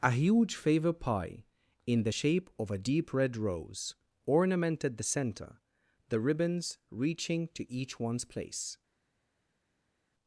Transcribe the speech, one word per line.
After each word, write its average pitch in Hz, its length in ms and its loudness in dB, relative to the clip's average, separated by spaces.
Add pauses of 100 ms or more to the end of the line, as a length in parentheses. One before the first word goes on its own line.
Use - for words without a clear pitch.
A 131 60 6
huge 185 460 4
favor 160 380 2
pie 98 500 -4 (420)
in 120 160 2
the 107 100 0
shape 160 500 0
of 104 120 -4
a 101 60 -2
deep 135 380 0
red 131 200 2
rose 104 600 -4 (320)
ornamented 165 720 2
the 117 40 -6
center, - 560 -4 (520)
the 113 100 2
ribbons 170 560 0 (140)
reaching 165 640 -2
to - 180 -8
each 127 260 -6
one's 117 260 -2
place. - 520 -8 (1500)